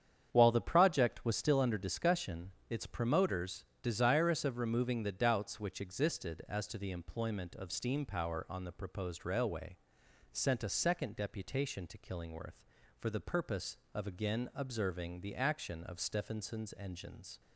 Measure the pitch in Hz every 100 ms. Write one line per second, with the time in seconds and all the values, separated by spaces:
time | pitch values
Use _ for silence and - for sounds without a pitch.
0 | _ _ _ 120 117 113 - 170 185 151
1 | 120 - 117 - - 139 127 107 101 -
2 | 170 180 - 85 90 - - 113 - -
3 | 120 156 185 92 92 - - _ 123 107
4 | 123 147 170 160 143 120 113 117 123 117
5 | 104 95 120 107 107 - 104 - 95 -
6 | 160 - 90 78 - 90 - 101 98 87
7 | - 117 113 101 90 - 90 - 123 143
8 | 139 98 85 82 - 92 92 - 95 -
9 | 90 82 87 101 120 80 80 87 _ _
10 | - - - - 139 123 101 - 165 175
11 | 117 107 104 101 - 135 143 - 90 -
12 | - 87 82 82 80 - - - - _
13 | 117 98 - 175 - 98 - - _ 107
14 | 101 90 104 113 123 139 135 113 98 90
15 | 85 87 98 92 135 151 - 82 85 87
16 | - 107 - 110 - 113 110 - 98 90
17 | 85 87 87 - _